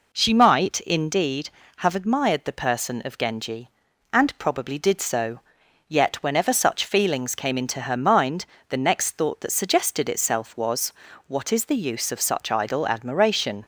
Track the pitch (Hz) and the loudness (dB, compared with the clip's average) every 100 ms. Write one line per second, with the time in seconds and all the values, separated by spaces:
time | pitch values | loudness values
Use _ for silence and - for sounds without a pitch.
0 | _ - - 226 233 135 185 - - 170 | _ -4 2 8 8 6 0 -4 -2 0
1 | 156 196 151 135 - _ - - 180 190 | 2 0 0 -2 -8 _ -20 -2 0 0
2 | 196 269 262 151 - - 131 120 - 120 | -2 0 2 0 -2 -2 -2 -2 -4 -6
3 | 127 - 117 113 113 113 123 _ _ _ | -8 -4 -4 -4 -8 -10 -12 _ _ _
4 | _ 240 277 - 151 135 131 143 196 196 | _ 0 0 0 -2 -2 -6 -2 0 0
5 | - 120 113 117 _ _ _ _ _ 151 | -2 -2 -2 -6 _ _ _ _ _ 2
6 | 135 - 147 147 185 247 170 - - 196 | 2 0 0 2 2 2 2 0 0 2
7 | 196 139 123 - 135 131 127 135 127 123 | 2 0 -4 -4 -2 -2 -2 -6 -4 0
8 | 156 220 131 165 - - _ 131 143 - | 4 4 2 -4 -10 -18 _ 0 0 0
9 | - - 156 - - - 190 349 - - | -4 -2 -2 -2 -4 -4 2 0 2 -2
10 | 123 - - 113 113 - 113 123 - - | -2 -2 0 -2 -4 -4 -2 -2 -4 -8
11 | - - _ 135 - 226 - 277 147 113 | -20 -20 _ -6 -2 -2 0 -2 -2 -4
12 | - 120 - - - 110 107 135 156 113 | -4 -4 -2 -2 0 -2 0 -2 -2 -4
13 | 120 151 220 208 - 101 | -4 2 2 2 -4 -6